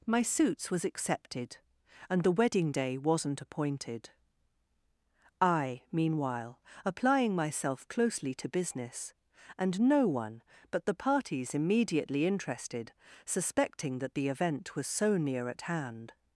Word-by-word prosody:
My 235 +1 +4
suits 300 +2 +2
was 180 -2 0
accepted, 125 -2 -3 0.5
and 180 -1 +2
the 185 - +6
wedding 190 -5 +3
day 130 -2 -1
wasn't 150 0 +1
appointed; 140 -7 -5 1.3
I, 145 -9 +3
meanwhile, 135 -8 -1 0.2
applying 245 +2 +3
myself 145 -5 -2
closely 225 - 0
to - - -7
business, 135 -9 -4 0.4
and 185 0 0
no 265 +1 +6
one 115 - -3 0.3
but 180 -2 -3
the 205 - +2
parties 210 - 0
immediately 155 -3 +2
interested 130 - -3 0.3
suspecting 165 - 0
that 130 -1 -5
the 140 -2 -1
event 140 +1 -2
was 145 -4 -3
so 210 +7 +3
near 130 -6 -1
at 125 - -7
hand. 120 -10 -6
155 Hz, 125 wpm, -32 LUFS, 130-190 Hz, 1.3 s, the